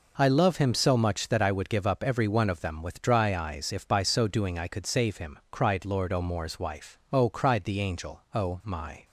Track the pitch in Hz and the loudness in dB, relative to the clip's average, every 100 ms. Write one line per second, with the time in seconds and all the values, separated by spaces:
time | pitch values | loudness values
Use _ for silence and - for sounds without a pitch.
0 | _ - 139 135 185 - 139 113 - 123 | _ 2 4 6 4 4 2 4 4 4
1 | 110 - - 113 101 98 92 107 98 92 | 4 0 -2 2 2 2 0 0 0 0
2 | 139 123 104 110 104 87 85 80 85 - | -2 0 2 2 2 0 -4 -6 -8 -4
3 | - 117 107 90 78 76 - 98 - 101 | 2 4 4 0 -4 -6 -6 -8 0 0
4 | 92 - 110 110 98 85 85 104 - 131 | 2 0 0 0 -2 -4 -6 -6 -4 -2
5 | 117 - 80 69 _ - 117 95 95 98 | -2 -4 -12 -14 _ -2 0 0 -2 -2
6 | 90 90 90 85 82 - 87 76 - - | 0 -2 -2 -4 -6 -6 -8 -8 -16 -20
7 | _ 135 120 - 139 117 92 98 98 87 | _ 0 0 2 2 2 0 -2 -2 -4
8 | - - _ 117 92 90 104 85 78 73 | -8 -14 _ -4 -2 -4 -8 -8 -8 -14
9 | _ | _